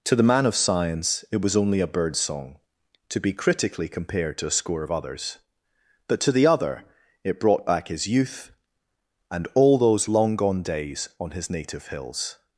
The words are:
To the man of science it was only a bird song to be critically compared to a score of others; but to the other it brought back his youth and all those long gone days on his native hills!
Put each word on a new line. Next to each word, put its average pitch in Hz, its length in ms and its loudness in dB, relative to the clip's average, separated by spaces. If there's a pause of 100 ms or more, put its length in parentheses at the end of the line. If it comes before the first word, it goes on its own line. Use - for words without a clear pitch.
To - 100 4
the 117 80 4
man 127 220 4
of 113 100 2
science 85 760 -2
it 107 100 0
was 98 140 0
only 101 240 2
a 90 80 2
bird 82 280 -2
song 69 420 -6 (520)
to - 100 -4
be 98 140 0
critically 104 540 -2
compared 85 520 -4
to 78 80 -6
a 73 40 -4
score 82 320 -4
of 76 100 -8
others; 69 480 -8 (680)
but - 140 0
to 143 120 2
the 131 140 6
other 78 380 0 (380)
it 95 180 -4
brought 104 260 4
back 85 220 0
his 82 180 -6
youth 131 440 -2 (800)
and 87 240 -6
all 139 220 8
those 113 320 4
long 110 280 2
gone 98 260 0
days 76 460 -6 (120)
on 85 100 -8
his 90 200 -8
native 78 380 -8
hills! - 500 -10 (180)